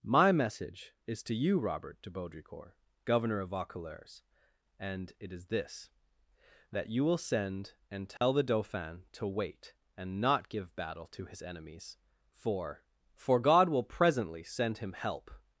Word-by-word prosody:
"My 190 Hz, +4 st, +8 dB
message 135 Hz, -, -1 dB
is 115 Hz, -1 st, -5 dB
to 115 Hz, -, -3 dB
you, 175 Hz, -, +3 dB
Robert -, -, -5 dB
de -, -, -12 dB
Baudricourt, 85 Hz, -4 st, -11 dB, 0.3 s
governor 115 Hz, -3 st, +2 dB
of 95 Hz, -2 st, -6 dB
Vaucouleurs, 95 Hz, -2 st, -8 dB, 0.6 s
and 95 Hz, -2 st, -7 dB
it 100 Hz, -3 st, -12 dB
is 90 Hz, -1 st, -11 dB
this: -, -, -4 dB, 0.8 s
that -, -, -4 dB
you 125 Hz, +5 st, +1 dB
will 170 Hz, +3 st, +3 dB
send 100 Hz, -, -2 dB, 0.2 s
and 100 Hz, 0 st, -8 dB
tell 125 Hz, +5 st, +2 dB
the 145 Hz, -, +5 dB
Dauphin 90 Hz, -, -2 dB
to 105 Hz, -, -5 dB
wait 100 Hz, +2 st, -5 dB, 0.2 s
and 95 Hz, +1 st, -7 dB
not 135 Hz, +6 st, +3 dB
give 95 Hz, -6 st, -7 dB
battle -, -, -7 dB
to -, -, -11 dB
his -, -, -13 dB
enemies, 80 Hz, -2 st, -12 dB, 0.3 s
for -, -, -4 dB, 0.3 s
for 125 Hz, -2 st, +4 dB
God 165 Hz, +8 st, +8 dB
will 130 Hz, -6 st, +2 dB
presently 120 Hz, -, +2 dB
send 110 Hz, +5 st, -2 dB
him 100 Hz, -5 st, -7 dB
help." -, -, -5 dB
105 Hz, 155 wpm, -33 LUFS, 95-125 Hz, 0.8 s, My